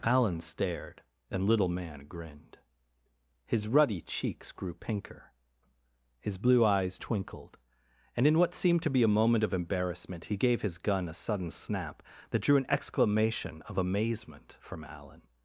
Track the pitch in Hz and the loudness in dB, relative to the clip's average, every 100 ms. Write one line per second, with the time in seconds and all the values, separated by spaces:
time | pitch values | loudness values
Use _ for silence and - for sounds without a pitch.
0 | 117 131 110 85 - - 95 80 80 - | 4 4 4 0 -6 -4 -2 -2 -8 -14
1 | _ _ _ 92 98 113 90 87 87 73 | _ _ _ -2 2 2 2 0 -6 -10
2 | 71 85 82 73 67 - _ _ _ _ | -10 -10 -10 -12 -20 -20 _ _ _ _
3 | _ _ _ _ _ 113 107 135 139 92 | _ _ _ _ _ -2 2 4 4 0
4 | - - 120 - - - 92 82 - 104 | -4 -4 -4 -6 -14 -8 -8 -6 -4 -4
5 | - - - _ _ _ _ _ _ _ | -4 -18 -20 _ _ _ _ _ _ _
6 | _ _ 107 95 120 127 110 98 95 - | _ _ -6 0 4 6 6 4 0 -4
7 | - 107 92 76 - - _ _ _ _ | -4 -2 -2 -10 -14 -20 _ _ _ _
8 | _ - 139 160 175 - 180 170 147 131 | _ 2 4 4 2 2 2 2 2 2
9 | 110 104 113 117 104 92 85 92 90 82 | 4 4 4 4 2 0 0 -2 -2 -4
10 | - 87 - 101 123 120 101 87 - 98 | -8 -10 -6 0 2 2 -2 -2 -2 0
11 | 87 - - 101 87 - - 101 78 - | -2 -6 -4 -4 -4 -6 -4 -4 -4 -10
12 | - - - 110 - 143 131 143 - - | -20 -20 -4 -2 4 2 2 -2 -2 2
13 | 110 107 113 - - 78 - 95 90 98 | 2 4 2 0 -8 -10 -4 -2 0 0
14 | 113 113 - 73 - - - 80 76 73 | 0 -4 -8 -18 -20 -20 -10 -10 -10 -12
15 | 71 78 _ _ | -14 -20 _ _